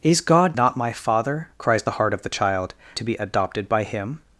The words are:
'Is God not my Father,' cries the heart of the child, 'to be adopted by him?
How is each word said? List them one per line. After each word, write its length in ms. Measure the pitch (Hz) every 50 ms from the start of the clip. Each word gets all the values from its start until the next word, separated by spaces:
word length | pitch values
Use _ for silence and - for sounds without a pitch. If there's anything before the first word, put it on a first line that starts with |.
| -
'Is 160 | 156 170 -
God 360 | - - 165 170 180 185
not 240 | 156 123 123 127 -
my 160 | 127 117 117
Father,' 560 | 107 - - 123 110 113 113 139 143 156 160 - _
cries 280 | _ - 123 113 107 -
the 120 | - -
heart 160 | - 110 107
of 80 | 104 95
the 80 | - -
child, 460 | - - 104 98 98 92 92 90 - _ - - -
'to 80 | - 113
be 120 | 113 110
adopted 520 | - 107 98 - 104 95 - - 107 98
by 160 | - 113 107 104
him? 380 | - - 107 98 113 147 160 _ _ _